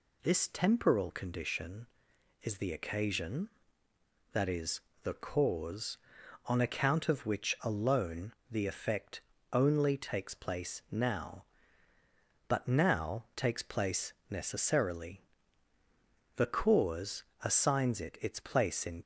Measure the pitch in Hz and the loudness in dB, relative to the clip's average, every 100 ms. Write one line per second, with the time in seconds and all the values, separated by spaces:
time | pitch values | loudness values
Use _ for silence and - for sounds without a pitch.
0 | _ _ 143 180 - - 185 233 190 113 | _ _ 0 2 0 2 4 6 6 4
1 | 87 - 90 87 78 - 85 101 117 _ | 2 -4 -6 -4 -4 -4 -6 -10 -14 _
2 | _ _ _ _ - 98 98 78 - 104 | _ _ _ _ -8 -4 -4 -4 -4 -2
3 | 107 92 85 131 214 _ _ _ _ _ | 0 0 -2 -4 -6 _ _ _ _ _
4 | _ _ _ 107 95 87 82 - _ _ | _ _ _ -2 0 -2 -4 -8 _ _
5 | 98 - - - 135 85 80 101 - - | -6 -6 -2 2 2 2 -4 -6 -8 -10
6 | _ - - - - 123 123 - 135 160 | _ -20 -20 -16 -2 2 2 2 2 2
7 | - 143 107 104 - - 117 104 117 135 | 2 0 0 -2 -2 -4 -2 0 2 2
8 | 87 82 104 - _ 110 98 - - 104 | 0 -4 -8 -12 _ -2 -2 -4 -4 -4
9 | - - _ _ _ 123 139 151 143 139 | -4 -18 _ _ _ 2 4 4 2 0
10 | - 101 - - - 90 87 - _ 107 | -2 -4 -4 -10 -6 -4 -6 -10 _ 0
11 | 123 95 78 87 - _ _ _ _ _ | 0 0 -6 -12 -18 _ _ _ _ _
12 | _ _ _ _ _ 113 - 131 185 98 | _ _ _ _ _ -2 2 4 4 2
13 | 78 107 - - 123 113 - - 98 92 | 0 -6 -8 -2 -2 -2 -4 -2 0 -2
14 | - - _ 95 - - - 151 98 85 | -6 -14 _ -6 -4 -4 2 2 2 -2
15 | 82 98 _ _ _ _ _ _ _ _ | -8 -12 _ _ _ _ _ _ _ _
16 | _ _ _ - 120 - 214 202 92 82 | _ _ _ -2 0 2 4 4 4 -2
17 | 101 - - _ 110 - 151 139 127 110 | -6 -8 -14 _ 0 2 4 4 2 0
18 | 80 - 107 - - - 98 - 87 85 | -6 -6 -6 -6 0 2 2 -2 -6 -8